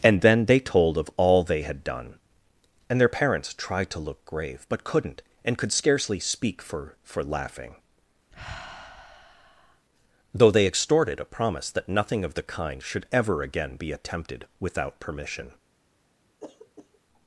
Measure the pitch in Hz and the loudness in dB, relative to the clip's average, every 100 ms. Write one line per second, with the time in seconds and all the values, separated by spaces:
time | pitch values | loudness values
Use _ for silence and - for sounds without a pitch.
0 | 117 101 110 113 110 131 - 92 82 80 | 6 8 6 6 6 4 6 4 4 2
1 | 78 - 90 92 87 78 76 69 71 62 | -4 2 6 6 4 -2 -4 -8 -8 -8
2 | 58 - _ _ _ _ _ _ _ 127 | -12 -20 _ _ _ _ _ _ _ 4
3 | 123 - 143 87 - - - 95 95 85 | 4 4 0 0 -4 -12 -6 -4 -4 -6
4 | 73 71 - 78 78 65 - 113 - 160 | -10 -12 -8 -8 -6 -10 -6 -6 0 -2
5 | - - _ _ 117 120 110 - - 139 | -2 -12 _ _ -4 -2 -2 0 2 2
6 | - 95 - - 117 - - 78 73 _ | 0 -4 -4 -4 -4 -6 -10 -10 -10 _
7 | - - 71 73 65 - 62 - _ _ | -10 -6 -4 -4 -6 -12 -18 -20 _ _
8 | _ _ _ - - - - - - - | _ _ _ -18 -14 -14 -14 -18 -20 -20
9 | - - - _ _ _ _ _ _ _ | -20 -20 -20 _ _ _ _ _ _ _
10 | _ _ _ - 113 107 98 - - 156 | _ _ _ 6 6 8 4 0 2 2
11 | 131 71 - - 113 78 - - - 101 | 2 -6 -10 -4 -4 -2 -6 -8 -2 -2
12 | 104 117 87 82 - - 78 67 - 101 | 0 -4 -4 -6 -8 -6 -6 -6 -8 -8
13 | - 127 110 80 71 - 71 65 80 71 | -2 0 0 -2 -2 -6 -6 -8 -8 -8
14 | - 85 82 62 - _ 92 - 69 _ | -8 -10 -8 -12 -14 _ -6 -4 -6 _
15 | - 73 71 - 64 - _ _ _ _ | -12 -10 -10 -12 -14 -20 _ _ _ _
16 | _ _ _ _ - _ - - _ _ | _ _ _ _ -20 _ -20 -20 _ _
17 | _ _ | _ _